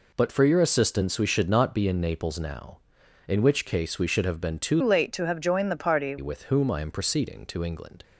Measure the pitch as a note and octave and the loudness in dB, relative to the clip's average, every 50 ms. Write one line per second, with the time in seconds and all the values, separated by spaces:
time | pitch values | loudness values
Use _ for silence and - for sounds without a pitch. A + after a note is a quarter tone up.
0 | _ _ _ - A#2+ - - - C#3 C#3+ D#3+ F3+ E3+ - - B2+ A2 - - G#2 | _ _ _ 0 0 0 4 4 4 6 6 4 4 4 4 2 2 2 2 0
1 | F#2+ F#2 - - G#2+ G2+ - - F#2+ F2 G#2 A#2 C3 - - A2 G2+ G2 F2+ F2+ | 0 0 0 0 0 0 2 0 2 4 4 2 2 2 0 0 0 0 0 0
2 | E2+ E2+ E2 - - E2 D#2 E2 D#2+ D2 C#2+ A#1 - - - - _ _ _ _ | 0 -2 -2 -2 -4 -6 -4 -4 -6 -6 -8 -10 -14 -16 -20 -20 _ _ _ _
3 | _ _ _ _ _ - G2 G#2 A2 C#3 C#3+ - - - - F2 E2 - - - | _ _ _ _ _ -2 0 4 4 4 4 2 -4 -2 -2 -2 -2 -2 -2 -2
4 | F2+ F2 - A2 F2+ F#2 E2+ E2 F2 E2 D#2+ D#2 - - D3+ E3 C4+ A3+ G3+ F3 | -2 0 0 0 0 0 -2 -2 -4 -4 -4 -4 -2 0 0 2 4 4 2 2
5 | D3 - - - F3 E3 F3 E3 D3 F3 F3+ F#3+ G3+ G3+ F3 D3 - F3 D#3+ D3 | 2 -2 -4 -4 -4 -4 -4 -2 0 0 0 0 0 -2 -4 -2 0 0 0 0
6 | C#3+ C#3 C#3 C#3 C3+ C#3+ C#3+ - - - C3+ C#3+ C#3 C3 F#2 D2+ D#2 D#2 - - | 0 -4 -8 -8 -8 -8 -8 -8 -4 0 0 2 2 2 0 -2 -4 -4 -6 -4
7 | F#2+ - - D#3 B2+ - - - - - - E2+ E2+ E2+ E2 D#2+ - - - - | -4 -2 -2 -2 -2 -4 -8 -14 -16 -10 -6 -4 -4 -4 -6 -8 -10 -16 -18 -20
8 | - _ _ | -20 _ _